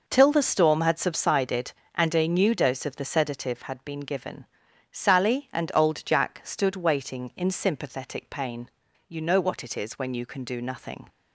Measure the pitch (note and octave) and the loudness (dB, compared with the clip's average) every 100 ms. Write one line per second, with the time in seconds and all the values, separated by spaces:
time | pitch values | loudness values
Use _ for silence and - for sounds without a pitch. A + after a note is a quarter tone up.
0 | _ - C#4 C#4+ C4+ - E3 D#3 E3 D#3+ | _ 6 6 6 2 4 4 4 2 2
1 | F3+ D#3+ F3+ D3 C3 B2 B2 - _ - | -2 0 2 2 2 -4 -4 -14 _ -2
2 | E3 D#3+ D#3+ F3 G3+ A#3 C3+ C3 D3 - | 0 2 2 2 2 4 2 2 -6 -6
3 | C#3 D#3+ D3+ C#3+ C3 A#2+ - C3 - C#3+ | -2 0 0 -2 -6 -6 -8 -10 -8 -10
4 | C#3 C#3 - - - _ _ _ _ - | -6 -8 -8 -14 -16 _ _ _ _ -2
5 | - F#3 G3+ C4 - - E3 - D#3 D#3 | 4 4 4 0 -2 -4 0 2 2 0
6 | - D3 - - - - G3 F#3 E3+ C#3+ | 0 0 0 -6 -12 -2 -2 0 0 0
7 | - B2+ B2+ - F3+ - G3 D3 C#3+ C3+ | -4 -8 -8 -2 -2 0 -2 -2 -8 -10
8 | C3 - _ - C3 A#2+ A#2+ _ _ _ | -8 -10 _ -6 -6 -6 -12 _ _ _
9 | _ E3 D#3+ F#3 D#3 - - A#2 G#2+ - | _ -6 0 0 0 -6 -10 -8 -8 -6
10 | C3 B2 A#2+ C#3 B2 A#2+ B2 B2+ - C3 | -4 -4 -6 -8 -6 -6 -6 -8 -10 -14
11 | - _ _ | -16 _ _